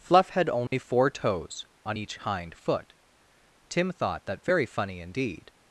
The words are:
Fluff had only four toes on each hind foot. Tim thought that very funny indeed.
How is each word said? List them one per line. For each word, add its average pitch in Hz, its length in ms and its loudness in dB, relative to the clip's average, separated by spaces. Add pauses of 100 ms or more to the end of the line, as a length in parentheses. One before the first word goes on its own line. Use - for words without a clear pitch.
Fluff 180 280 6
had 170 180 0
only 123 300 -2
four 127 320 4
toes - 560 -4 (180)
on 107 140 -2
each 107 220 -8
hind 87 360 -6
foot. - 380 -4 (760)
Tim 180 220 0
thought 92 360 -4
that 98 200 -6
very 170 220 2
funny 98 340 -4
indeed. 92 500 -6 (200)